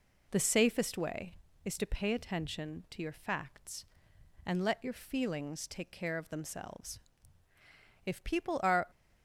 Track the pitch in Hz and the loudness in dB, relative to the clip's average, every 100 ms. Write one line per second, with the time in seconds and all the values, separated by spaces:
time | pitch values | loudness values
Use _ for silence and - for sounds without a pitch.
0 | _ _ - 196 - 220 226 - - - | _ _ 0 2 6 8 8 6 0 0
1 | 160 - 180 - - - 196 - 208 - | -2 -2 -8 -12 -20 -8 -6 -2 0 2
2 | 202 240 - 175 156 - 156 160 - - | 2 0 0 -2 -2 -4 -6 -8 -10 -6
3 | 160 - - 185 139 - - - - - | -6 -6 -4 -4 -4 -14 -12 -12 -12 -20
4 | - - - - - 180 196 - 254 - | -20 -20 -20 -10 -2 2 2 0 -4 -8
5 | - 269 247 156 143 156 - - 175 - | -4 0 0 0 -2 -6 -8 -8 -10 -4
6 | 175 165 160 156 156 - - - - - | -2 -2 -4 -6 -6 -8 -8 -10 -12 -12
7 | - _ - - _ - - - - - | -16 _ -20 -20 _ -20 -20 -20 -20 -8
8 | - 180 - 339 - 311 190 180 - - | -6 -4 0 0 2 2 6 4 2 -10
9 | _ - | _ -20